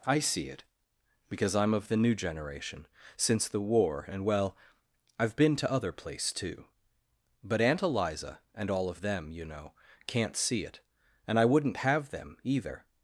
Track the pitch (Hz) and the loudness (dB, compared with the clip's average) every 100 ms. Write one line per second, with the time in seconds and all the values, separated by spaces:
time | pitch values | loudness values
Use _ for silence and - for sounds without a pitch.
0 | - 147 - - 73 - - _ _ _ | 2 2 2 -2 -6 -12 -20 _ _ _
1 | _ _ _ 101 101 104 104 107 98 110 | _ _ _ 0 2 4 4 2 0 2
2 | 117 107 90 80 73 73 - - 76 _ | 4 2 -2 -4 -8 -10 -10 -12 -16 _
3 | - - - 113 - 104 101 117 87 71 | -20 -4 0 2 2 -2 2 4 4 0
4 | - 98 98 101 98 - - _ _ _ | -6 -2 2 2 0 -4 -20 _ _ _
5 | _ - 117 - 156 147 - 131 92 - | _ -4 -2 4 4 4 0 -2 -2 -6
6 | - 71 - - 90 - - _ _ _ | -12 -6 -6 -4 -8 -8 -16 _ _ _
7 | _ _ _ _ 98 110 117 170 190 117 | _ _ _ _ -4 2 2 2 0 0
8 | 85 78 69 73 _ - 98 95 92 82 | -2 -4 -10 -14 _ -6 -2 0 -2 -2
9 | 101 98 76 82 80 73 76 _ - - | -4 -4 -6 -10 -10 -12 -14 _ -20 -16
10 | - 120 107 - - 117 76 - _ _ | -4 -2 0 -2 -2 -2 -4 -12 _ _
11 | _ _ - 110 117 147 143 - 131 151 | _ _ 0 4 6 6 4 0 0 0
12 | 143 - - - 120 135 82 65 _ _ | -4 -12 -14 -10 -2 -2 -4 -12 _ _